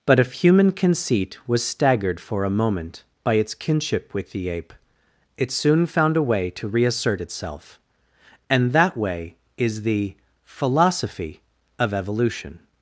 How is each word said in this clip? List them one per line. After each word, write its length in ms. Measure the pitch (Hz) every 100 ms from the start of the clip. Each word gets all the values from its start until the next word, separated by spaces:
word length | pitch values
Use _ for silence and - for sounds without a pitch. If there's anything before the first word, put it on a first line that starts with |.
But 140 | - 131
if 140 | 127
human 380 | - 175 190 196
conceit 680 | 190 180 170 - 117 95 - -
was 160 | 120
staggered 580 | - - 139 123 95 85
for 240 | - 104
a 60 | 98
moment 540 | 101 113 95 82 - _ _
by 120 | -
its 200 | 110 107
kinship 600 | - - 156 - 104 -
with 180 | 101 -
the 160 | 101 90
ape, 260 | 85 - - _ _ _ _ _ -
it 140 | 127
soon 340 | - 147 160 170
found 300 | 175 156 160
a 60 |
way 280 | 139 104 90
to 160 | - 107
reassert 540 | 113 120 120 123 95
itself, 600 | 87 - 87 73 - - _ _ _ _ _ _ _
and 220 | 127 123
that 220 | 147 180 123
way 400 | 101 85 85 _ _ -
is 260 | 117 107
the 340 | 107 107 98 - _ _
"philosophy" 1000 | _ - 135 143 180 175 - - 80 - _ _ _ -
of 140 | 117
evolution. 680 | 101 92 107 120 - 73 80 _ _